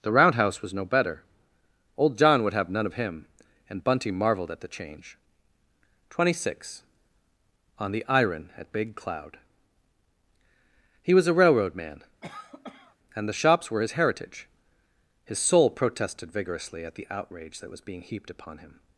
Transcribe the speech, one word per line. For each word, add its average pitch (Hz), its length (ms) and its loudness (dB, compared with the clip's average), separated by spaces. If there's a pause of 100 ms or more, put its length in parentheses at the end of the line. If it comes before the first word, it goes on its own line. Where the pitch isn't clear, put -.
The 107 80 -2
roundhouse 117 520 4
was 95 100 -10
no 98 100 -6
better. 90 400 0 (720)
Old 139 220 0
John 147 260 6
would 104 100 0
have 98 160 -2
none 104 180 -2
of 92 80 -8
him, 90 320 -8 (420)
and 98 140 -12
Bunty 127 280 0
marveled 95 400 0
at 82 100 -12
the - 60 -14
change 80 520 -16 (880)
twenty 170 500 0
six - 240 -18 (960)
ON 101 140 -4
THE 110 120 -4
IRON 92 520 2
AT - 160 -16
BIG 110 220 -6
CLOUD 78 420 -10 (1600)
He 180 120 2
was 185 140 6
a 175 60 2
railroad 131 420 6
man, 80 260 -12 (1160)
and 104 120 -4
the 104 120 -6
shops - 300 4
were 107 120 0
his 113 100 -2
heritage. - 560 -2 (760)
His - 160 -8
soul 165 320 6
protested 104 600 -4
vigorously 85 520 -8
at 82 100 -12
the - 160 -14
outrage 87 500 -12
that - 100 -14
was 98 100 -16
being 90 220 -12
heaped - 280 -12
upon 80 280 -16
him. 76 220 -20 (180)